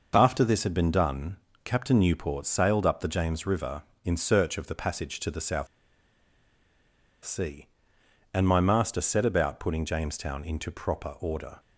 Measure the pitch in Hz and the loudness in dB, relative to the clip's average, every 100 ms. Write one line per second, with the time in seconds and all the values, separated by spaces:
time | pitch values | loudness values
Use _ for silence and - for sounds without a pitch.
0 | _ 101 123 - 117 104 101 90 85 92 | _ 4 4 4 2 2 0 2 2 2
1 | 80 67 78 101 _ _ - 123 - 120 | 2 -2 -8 -10 _ _ -4 -4 2 4
2 | 90 80 - 71 - - 95 107 90 - | 4 2 -2 -6 -4 0 2 4 2 0
3 | 82 87 82 80 95 92 65 73 - _ | -4 -2 -2 -2 -2 -4 -4 -8 -14 _
4 | - 85 - 107 82 - 78 82 95 - | -4 -2 4 4 4 -2 -8 -6 -6 -6
5 | 80 - - 76 - 76 67 _ _ _ | -10 -6 -6 -6 -4 -4 -6 _ _ _
6 | _ _ _ _ _ _ _ _ _ _ | _ _ _ _ _ _ _ _ _ _
7 | _ _ - - 85 71 - _ _ _ | _ _ -12 -6 -6 -6 -20 _ _ _
8 | _ _ _ 95 95 90 90 110 117 - | _ _ _ 0 4 6 4 4 0 -2
9 | - 107 117 90 76 - - 80 78 80 | -2 0 2 2 0 -2 -4 -2 -2 -2
10 | 78 - 76 71 76 80 - - - 78 | -4 -6 -8 -8 -6 -6 -8 -6 -6 -4
11 | 73 71 87 80 64 - _ | -8 -8 -6 -6 -8 -16 _